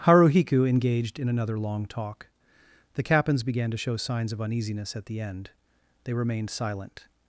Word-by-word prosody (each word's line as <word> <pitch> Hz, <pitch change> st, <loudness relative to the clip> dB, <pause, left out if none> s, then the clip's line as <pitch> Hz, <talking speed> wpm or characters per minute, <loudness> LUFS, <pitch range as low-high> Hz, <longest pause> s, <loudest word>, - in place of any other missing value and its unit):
Haruhiku 170 Hz, -6 st, +8 dB
engaged 120 Hz, -2 st, +1 dB
in 125 Hz, -3 st, -1 dB
another 115 Hz, -2 st, -1 dB
long 105 Hz, -1 st, -4 dB
talk. 105 Hz, +1 st, -9 dB, 0.7 s
The -, -, -2 dB
Kappans 150 Hz, -4 st, +3 dB
began 120 Hz, -2 st, -1 dB
to 115 Hz, -, -4 dB
show 115 Hz, +1 st, -3 dB
signs 115 Hz, -2 st, -3 dB
of 115 Hz, -, -7 dB
uneasiness 110 Hz, -2 st, -4 dB
at 105 Hz, -3 st, -10 dB
the 110 Hz, -1 st, -7 dB
end. 100 Hz, -3 st, -9 dB, 0.5 s
They 120 Hz, -, -4 dB
remained 115 Hz, -2 st, -2 dB
silent. 105 Hz, -3 st, -7 dB
115 Hz, 165 wpm, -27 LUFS, 105-125 Hz, 0.7 s, Haruhiku